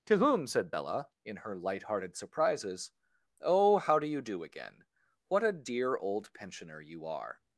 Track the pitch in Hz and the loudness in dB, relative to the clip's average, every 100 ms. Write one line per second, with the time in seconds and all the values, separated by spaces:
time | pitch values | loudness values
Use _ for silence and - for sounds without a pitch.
0 | - 208 277 240 127 123 90 80 71 110 | 4 4 6 4 2 -2 0 -4 -2 -4
1 | 147 _ - 101 110 95 90 98 - 104 | -6 _ -12 -10 -10 -4 -4 -4 -2 -4
2 | 92 - 98 - 165 156 101 92 - _ | -4 -10 -8 0 2 2 -4 -8 -10 _
3 | _ _ _ _ - 185 202 202 - 156 | _ _ _ _ 2 6 6 6 6 4
4 | 151 147 113 92 80 76 53 50 _ _ | 4 -4 -4 -6 -6 -12 -14 -16 _ _
5 | _ _ _ 196 220 175 123 120 127 131 | _ _ _ 2 2 0 -4 0 0 0
6 | 98 104 104 - 101 - 87 78 76 82 | 0 -2 -4 -16 -14 -14 -14 -16 -14 -10
7 | 80 76 55 - _ | -6 -6 -8 -12 _